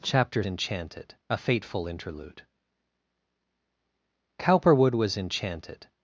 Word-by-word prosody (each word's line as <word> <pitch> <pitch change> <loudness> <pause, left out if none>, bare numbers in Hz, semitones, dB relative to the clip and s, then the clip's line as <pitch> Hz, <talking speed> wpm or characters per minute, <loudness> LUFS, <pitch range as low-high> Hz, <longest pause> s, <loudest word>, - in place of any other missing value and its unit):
CHAPTER 125 -4 +1
enchanted. 90 -2 -6
A - - 0
Fateful 85 - -2
Interlude 80 -3 -12 2.0
Cowperwood 160 -8 +5
was 110 -4 0
enchanted. 95 -2 -6
100 Hz, 80 wpm, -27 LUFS, 85-130 Hz, 2.0 s, Cowperwood